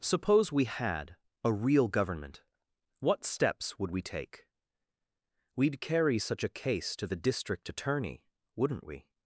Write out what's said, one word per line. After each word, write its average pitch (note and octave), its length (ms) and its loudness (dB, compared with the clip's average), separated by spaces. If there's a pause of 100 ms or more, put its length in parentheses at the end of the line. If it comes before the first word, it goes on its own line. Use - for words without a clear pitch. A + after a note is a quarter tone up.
Suppose G#3 480 4
we C#3+ 140 4
had F#2+ 500 -4 (280)
a A#2 100 4
real B2+ 340 4
government F2 540 -2 (600)
what D3+ 240 0
steps - 540 -2
would F#2+ 100 -2
we F2+ 140 -2
take? - 440 -10 (1080)
We'd C#3 260 0
carry D#3+ 380 2
such - 240 -4
a G#2+ 60 -2
case - 480 -4
to G2+ 100 -6
the F#2 80 -2
District - 520 -4
Attorney, C#3 600 -6 (280)
wouldn't C3 280 -2
we?" D2 240 -12 (180)